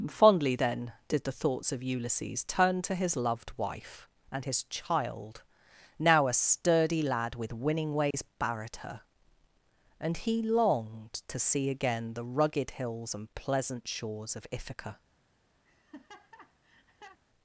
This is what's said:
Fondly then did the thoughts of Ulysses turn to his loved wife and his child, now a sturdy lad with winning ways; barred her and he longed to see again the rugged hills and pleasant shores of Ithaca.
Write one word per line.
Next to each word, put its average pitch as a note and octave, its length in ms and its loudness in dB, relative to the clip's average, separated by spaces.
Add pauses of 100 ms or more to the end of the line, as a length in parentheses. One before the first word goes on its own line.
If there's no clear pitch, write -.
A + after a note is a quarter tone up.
Fondly D#3+ 460 6
then A#2+ 380 0 (160)
did D3 160 0
the C3+ 80 -2
thoughts - 400 0
of B2 100 -4
Ulysses A#2+ 600 -4
turn F#3 380 2
to F#3+ 120 -4
his F3+ 220 -2
loved A#2+ 420 -2
wife - 500 -8 (240)
and C#3 120 -6
his C3+ 200 -4
child, A2 800 -4 (560)
now D#3 300 8
a B2 60 2
sturdy D#3+ 680 4
lad A#2 340 0
with A#2 160 -4
winning D3+ 420 0
ways; D3 280 0 (160)
barred A2+ 380 -2
her - 260 -12 (1000)
and E3 160 -2
he A3+ 260 0
longed C3 840 0
to - 100 -8
see C#3 300 0
again A#2 460 -2
the A#2+ 100 -6
rugged C3+ 480 0
hills A#2 420 -6
and G#2+ 200 -10
pleasant C3+ 520 -4
shores G#2+ 500 -8
of A2 140 -14
Ithaca. - 480 -10 (2500)